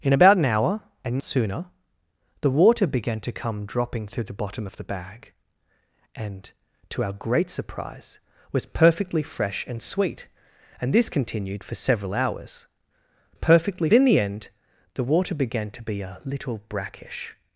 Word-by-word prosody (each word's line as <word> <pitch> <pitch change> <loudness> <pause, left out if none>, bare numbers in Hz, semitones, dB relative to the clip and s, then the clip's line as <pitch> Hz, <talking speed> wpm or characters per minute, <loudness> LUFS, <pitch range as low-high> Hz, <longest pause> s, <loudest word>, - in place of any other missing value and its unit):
In 135 - +4
about 190 +8 +9
an 165 - +3
hour, 130 - +1 0.2
and 125 +1 -1
sooner, 125 - -1 0.8
the 140 - +4
water 200 - +6
began 120 -6 -2
to 120 - -4
come 110 -3 -5
dropping 120 +1 -3
through 115 0 -6
the - - -9
bottom 105 +2 -6
of 95 - -11
the - - -9
bag, 95 +3 -9 0.8
and, 100 -3 -9 0.4
to - - -2
our 100 - -3
great 100 - 0
surprise, - - -6 0.3
was - - 0
perfectly 165 0 +4
fresh 100 -9 -3
and 120 -2 -6
sweet, 195 +7 0 0.5
and 125 +2 -1
this 235 0 +7
continued 105 - -3
for - - -6
several 100 -6 +1
hours; - - -2 0.7
perfectly 165 0 +4
in 250 +3 +9
the 250 -6 +6
end 100 +1 -4 0.5
the 125 - -2
water 175 +8 +2
began 120 -8 -2
to 115 - -11
be 105 -3 -5
a 95 -1 -10
little 135 -4 -5
brackish. 100 -3 -8
120 Hz, 155 wpm, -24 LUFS, 105-160 Hz, 0.8 s, about